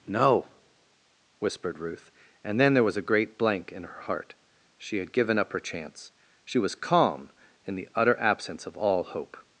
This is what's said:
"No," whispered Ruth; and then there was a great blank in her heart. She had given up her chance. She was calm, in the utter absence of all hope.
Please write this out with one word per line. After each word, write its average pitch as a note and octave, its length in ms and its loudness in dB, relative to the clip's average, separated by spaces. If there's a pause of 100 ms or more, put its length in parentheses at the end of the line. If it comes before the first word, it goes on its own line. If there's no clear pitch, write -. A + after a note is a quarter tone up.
"No," A2+ 400 4 (920)
whispered F2 400 -4
Ruth; E2+ 320 -10 (320)
and G#2 160 -4
then C#3 140 6
there B2+ 100 6
was G2+ 140 2
a G2+ 40 -2
great A2 360 0
blank G#2 340 0
in F2+ 120 -12
her - 180 -16
heart. - 340 -8 (420)
She - 200 -6
had F#2 140 -6
given A2+ 260 2
up G2+ 160 0
her F#2+ 60 -4
chance. - 520 -12 (320)
She - 160 -2
was F#2+ 160 -2
calm, F#2 540 2 (360)
in G2 100 -6
the F#2+ 200 -8
utter A#2 240 4
absence G2 460 -2
of - 100 -12
all F#2 280 2
hope. - 340 -10 (240)